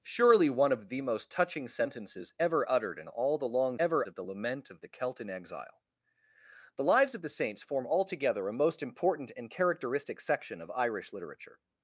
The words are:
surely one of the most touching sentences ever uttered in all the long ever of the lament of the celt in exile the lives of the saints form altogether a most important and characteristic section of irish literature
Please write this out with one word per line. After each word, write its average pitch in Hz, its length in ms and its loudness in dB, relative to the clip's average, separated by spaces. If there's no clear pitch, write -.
surely 226 460 6
one 135 220 4
of 107 180 -2
the 131 120 -4
most 117 280 -2
touching 170 380 -2
sentences 110 720 -6
ever 160 300 2
uttered 110 280 2
in 80 100 -14
all 135 300 0
the 139 100 -2
long 127 320 2
ever 160 300 2
of 92 80 -12
the 95 80 -6
lament 107 500 -6
of 90 120 -18
the - 60 -16
celt 127 320 -6
in 104 100 -8
exile 90 520 -10
the 139 80 -2
lives 254 300 4
of 190 80 -8
the 156 60 -6
saints 107 340 -4
form 131 240 -4
altogether 135 640 0
a 104 40 -2
most 151 300 0
important 147 540 -2
and 120 140 -10
characteristic 143 720 -2
section 113 400 -2
of 85 100 -12
irish 117 420 -2
literature 85 480 -12